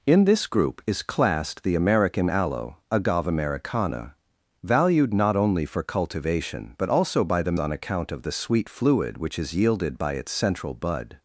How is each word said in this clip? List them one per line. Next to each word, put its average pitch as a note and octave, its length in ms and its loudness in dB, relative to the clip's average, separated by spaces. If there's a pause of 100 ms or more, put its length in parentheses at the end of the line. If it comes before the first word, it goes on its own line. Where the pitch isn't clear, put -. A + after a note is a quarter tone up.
In F#3 180 8
this G#3 220 2
group D#2 400 0
is G#2 160 -2
classed F2 580 0
the F2+ 140 0
American F#2 520 2
Aloe D#2 520 -2 (120)
(Agave F2 380 0
americana) D2 840 -2 (500)
valued C#3+ 500 2
not G#2 220 2
only G2 300 2
for E2 180 -4
cultivation, D#2+ 920 -4
but F#2+ 100 -2
also C3+ 380 2
by F2 160 0
the F2 180 0
On D2+ 120 -2
account E2+ 400 -4
of C2+ 120 -8
the D2+ 80 -4
sweet - 360 -2
fluid F2 520 0
which D2+ 180 -4
is D#2+ 160 -6
yielded F2+ 460 0
by D2 140 -2
its C2+ 180 -8
central F2+ 420 -2
bud. A#1+ 400 -6 (100)